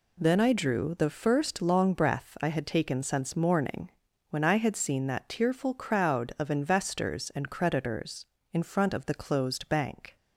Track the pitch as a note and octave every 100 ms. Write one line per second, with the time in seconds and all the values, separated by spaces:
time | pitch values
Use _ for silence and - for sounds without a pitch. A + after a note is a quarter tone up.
0 | _ - D#3+ F3+ A#3+ A3 C#3+ A2+ D3 E3+
1 | D3+ - A3+ C4 D#4 - E3+ F3+ F#3+ F3
2 | D3+ C3 - - D3 D#3 D3+ E3 D#3 C3
3 | C#3 C#3 C3 - E3 F3 B2 - F3+ _
4 | _ _ _ D3+ D#3 G#3+ A3+ G3+ - C3+
5 | C3+ B2+ _ - A#3 B3+ C4 B3+ - G#3
6 | F3 B2+ A#2+ - D3 D3 C#3+ F#3+ - -
7 | G#2 D2 - - C#3+ - F3 D3 B2 G2+
8 | - - - _ _ E3+ E3+ - G3 -
9 | - - - C#3+ C3 - - D3+ C3 -
10 | - _ _